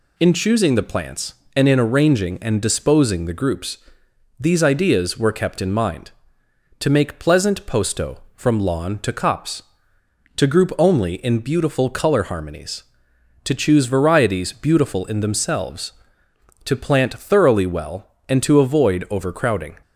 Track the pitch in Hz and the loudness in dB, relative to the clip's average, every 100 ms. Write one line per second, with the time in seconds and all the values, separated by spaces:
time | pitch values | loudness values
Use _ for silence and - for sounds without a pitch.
0 | _ _ 175 170 208 233 175 117 - 92 | _ _ 2 2 0 2 2 0 -2 -6
1 | 71 67 - _ _ 139 135 131 113 135 | -6 -10 -12 _ _ 2 4 4 2 2
2 | 151 123 90 95 113 107 110 - - 156 | 4 2 0 -4 -4 -2 -2 -2 2 2
3 | 127 90 85 85 135 92 - - - - | 2 -2 -6 -4 -4 -4 -8 -14 -20 -20
4 | _ _ _ _ 143 175 156 143 190 104 | _ _ _ _ -2 2 2 2 2 2
5 | 90 - 110 - 98 - 95 104 110 80 | 0 -2 -2 -2 -6 -4 -4 -2 -2 -6
6 | - _ _ _ _ _ _ _ 143 147 | -16 _ _ _ _ _ _ _ 2 2
7 | 147 - - 180 202 196 - 110 98 - | 2 -2 0 2 2 -4 -4 -4 -2 -4
8 | 73 65 - _ 127 113 95 85 87 107 | -8 -8 -20 _ -2 0 -2 -4 -6 -6
9 | - - 175 101 - - _ _ _ _ | -8 -4 -4 -4 -8 -14 _ _ _ _
10 | _ _ _ - 143 165 185 - 175 160 | _ _ _ -2 2 4 2 2 2 4
11 | 87 87 123 117 120 165 160 - 131 - | 0 -2 -2 -2 -2 -2 -2 -2 -4 0
12 | 160 135 92 85 76 76 - - _ _ | 0 0 -2 -8 -10 -14 -14 -16 _ _
13 | _ _ _ _ - 131 - 151 120 135 | _ _ _ _ -6 -4 4 4 4 2
14 | 147 165 110 95 90 - 143 160 135 95 | 4 4 2 0 -6 -6 0 2 0 -4
15 | 92 107 107 104 - 139 67 69 - _ | -4 -4 -2 -4 -4 -4 -6 -10 -14 _
16 | _ _ _ _ _ _ - 135 - 139 | _ _ _ _ _ _ -6 -6 0 0
17 | 131 - - 202 156 110 92 85 76 90 | 0 -6 0 4 6 4 0 -4 -8 -14
18 | - _ - 131 - 147 127 151 117 92 | -16 _ -2 -2 4 4 4 2 2 0
19 | 98 101 92 85 123 104 76 - _ | -4 -6 -6 -4 -4 -4 -6 -16 _